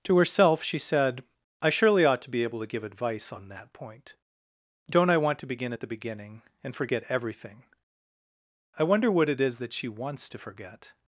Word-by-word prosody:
To 185 -3 +4
herself 175 -2 +5
she 160 - -1
said:" 135 -3 0 0.4
I 160 - +4
surely 205 +2 +5
ought 130 -4 +3
to - - -13
be 120 -1 -1
able 115 0 -5
to 110 - -7
give 110 +1 -7
advice 110 +1 -5
on 100 -2 -15
that 95 -1 -17
point. - - -18 0.7
Don't 175 +1 +5
I 170 - +5
want 150 -1 +1
to - - -9
begin 125 -2 -6
at 115 - -9
the - - -7
beginning, 110 -1 -11 0.2
and - - -9
forget - - -3
everything? 120 -1 -6 1.1
I 155 - +2
wonder 210 +6 +3
what 165 -4 +3
it 140 -2 -1
is 130 -3 0
that 120 -2 -9
she 130 - -4
wants 130 +5 -7
to - - -13
forget? - - -16
130 Hz, 200 wpm, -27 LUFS, 115-160 Hz, 1.1 s, herself